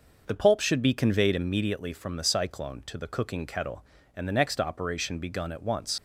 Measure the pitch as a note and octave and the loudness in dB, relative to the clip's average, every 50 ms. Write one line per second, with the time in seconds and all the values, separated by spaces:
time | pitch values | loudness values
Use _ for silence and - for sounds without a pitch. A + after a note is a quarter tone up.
0 | _ - - _ _ - G#2+ - - G#3 G#3+ G#3 - - D#3+ B2+ A#2 C3 B2 - | _ -20 -20 _ _ -6 -6 6 6 6 6 6 4 2 2 4 4 4 4 6
1 | C3 A2+ G2 G#2+ G2+ G2+ F#2 F2 F2 F2+ F#2+ G#2 G#2 G#2 G2+ - F2+ F2 E2 - | 4 4 6 6 4 4 4 2 0 0 0 0 0 0 -2 -2 -4 -8 -8 -6
2 | - G2 F2+ E2 D#2+ - - F#2+ F#2 F2 - - D2+ C#2 C2+ A#1+ - - - F2 | -8 -6 -6 -2 0 0 2 2 -2 -2 -4 -8 -8 -8 -8 -10 -12 -12 -10 -8
3 | E2+ - - - A#2 - G2 F2 D#2+ - - F#2 E2 D2 A#1 - - _ - - | -8 -6 -4 -4 -4 -2 -4 -6 -6 -4 -4 -4 -4 -4 -6 -10 -14 _ -20 -20
4 | _ _ _ F2+ F2+ F#2 G2 B2 C#3+ - - - E2+ D#2 D#2+ - F2+ F2 F2 E2 | _ _ _ -6 -4 0 2 0 0 0 0 -2 -2 -2 -4 -4 -4 -4 -2 -4
5 | - - F2 D#2+ E2+ F2+ F#2 F#2+ E2+ E2 D#2+ - - A2 A2+ D#2 A#1 - - - | -4 -4 -4 -6 -6 -6 -6 -6 -6 -6 -8 -6 -4 -4 -4 -4 -4 -6 -6 -4